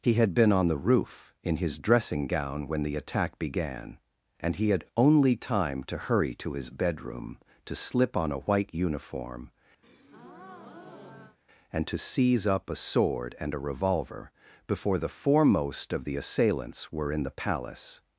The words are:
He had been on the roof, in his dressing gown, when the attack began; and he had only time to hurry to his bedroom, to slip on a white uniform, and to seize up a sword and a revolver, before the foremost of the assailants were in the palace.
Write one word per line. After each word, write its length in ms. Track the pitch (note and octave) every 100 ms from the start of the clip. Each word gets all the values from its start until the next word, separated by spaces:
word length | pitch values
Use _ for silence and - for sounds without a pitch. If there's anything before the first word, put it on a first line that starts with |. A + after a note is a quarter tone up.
He 120 | B2
had 180 | A2+ A2
been 180 | E2+ A2
on 160 | F#2+ F2+
the 120 | D2+
roof, 520 | F2 B2 - - - _
in 140 | F#2 D#2
his 200 | E2+ D2+
dressing 480 | G#2 A#2 - D2+
gown, 420 | C2+ E2 C#2+ D2 C#2
when 140 | D#2
the 140 | D2
attack 420 | D2 - G#2 F2 _
began; 640 | D#2 F2+ D#2 B1 A1 A1+ _ _ _ _
and 160 | E2+
he 140 | E2 G#2
had 160 | F#2 - -
only 380 | C3+ D#3 C3+
time 480 | A#2 - A2 D#2 C2+
to 140 | - E2
hurry 360 | - A2+ D2
to 180 | A#1+ E2+
his 180 | C#2 B1
bedroom, 680 | B1+ F2+ D#2 C2 A#1+ A1+ - _ _
to 100 | -
slip 420 | - - B2 B2 F#2+
on 140 | D#2+
a 80 | C#2
white 340 | C#2+ G2+ G2
uniform, 760 | E2 F2+ D2 - C2+ B1 B1 B1 _ _ _ _ _ _ - F4+ F4+ F#4 F4+ E4 E4 E4 - C#4 C3+ A2+ _ _ _ _
and 120 | E2 E2
to 100 | F2
seize 480 | - - B2+ B2 G2
up 240 | F#2+ -
a 60 | -
sword 580 | - B2 F#2 C2 A#1+ -
and 120 | D2
a 120 | C#2+
revolver, 680 | C#2+ C2 F#2+ F2 C2+ G#1+ A1 _ - - -
before 300 | G2 G#2 F#2
the 100 | D2+
foremost 840 | - C#3+ D3+ D3 F2+ C#2+ C#2 -
of 120 | D#2
the 100 | C2
assailants 800 | C#2 - - A2+ D2+ A#1 - -
were 180 | D#2 D2
in 140 | D2+
the 100 | C#2
palace. 680 | - - D#2 A#1 - - - _